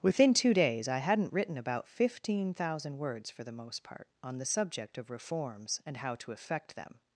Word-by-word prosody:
Within 255 +8 +8
two 240 -1 +7
days 115 -11 +4
I 130 0 +1
hadn't 200 +7 +2
written 170 -5 -1
about 120 0 -4
fifteen 210 -6 0
thousand 155 -5 -4
words 125 -7 -5
for 120 - -12
the 120 - -12
most 115 0 -9
part - - -16 0.2
on 130 0 -7
the 130 - -7
subject 160 - -1
of 125 -1 -10
reforms 120 -5 -4
and 150 -4 -9
how 125 -1 -4
to - - -11
effect - - -6
them. - - -14
140 Hz, 200 wpm, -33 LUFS, 120-190 Hz, 0.2 s, Within